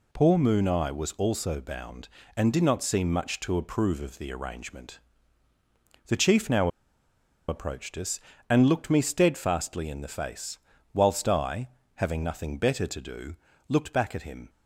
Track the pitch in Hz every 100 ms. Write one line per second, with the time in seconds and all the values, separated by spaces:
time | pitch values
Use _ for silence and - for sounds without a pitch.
0 | _ - 151 180 127 104 95 87 73 71
1 | 78 - 104 107 92 73 65 64 60 62
2 | - - - - 110 147 165 120 - 101
3 | 90 85 - - - 90 - - 107 76
4 | 69 - 69 64 65 60 - 67 62 -
5 | _ _ _ _ _ _ _ _ _ _
6 | - 113 - 214 - 113 87 - _ _
7 | _ _ _ _ - 80 76 65 - -
8 | 92 - - - _ 120 127 160 - 151
9 | 135 - 175 143 95 85 - 90 78 71
10 | 71 - - - - - _ _ _ 98
11 | 98 - - 90 65 87 123 _ _ -
12 | 90 80 82 - 78 71 120 139 87 -
13 | 65 60 65 82 _ _ _ 147 - 135
14 | 113 92 80 64 58 _